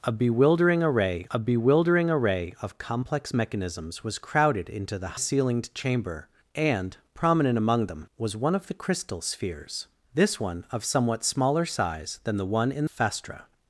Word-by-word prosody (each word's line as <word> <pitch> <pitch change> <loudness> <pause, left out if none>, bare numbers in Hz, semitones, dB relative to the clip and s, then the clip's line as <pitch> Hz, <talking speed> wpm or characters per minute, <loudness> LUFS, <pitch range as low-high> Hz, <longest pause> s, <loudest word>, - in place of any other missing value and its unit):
A 115 -3 -2
bewildering 160 +9 +5
array 100 - +1
a 115 -3 -3
bewildering 160 +9 +5
array 95 - +1
of - - -9
complex 130 +5 -4
mechanisms 90 -8 -4
was 110 -2 -5
crowded 150 - +2
into 100 -1 -6
the 95 +5 -8
ceilinged 125 -2 0
chamber 115 - -3 0.3
and, 115 -12 0 0.2
prominent 155 -8 +3
among 115 0 +2
them, 80 -4 -13
was 110 -2 -4
one 150 - +1
of 195 -1 -4
the 205 - -7
crystal 180 - -4
spheres, 80 - -5 0.3
this 205 +5 +3
one 90 -5 -6
of 120 -3 -5
somewhat 120 -4 +1
smaller 140 +5 +2
size 80 - -3
than 110 -3 -2
the 95 - -3
one 115 +6 +1
in 150 +2 -2
Phaestra. 155 - -3
120 Hz, 160 wpm, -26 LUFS, 100-150 Hz, 0.3 s, bewildering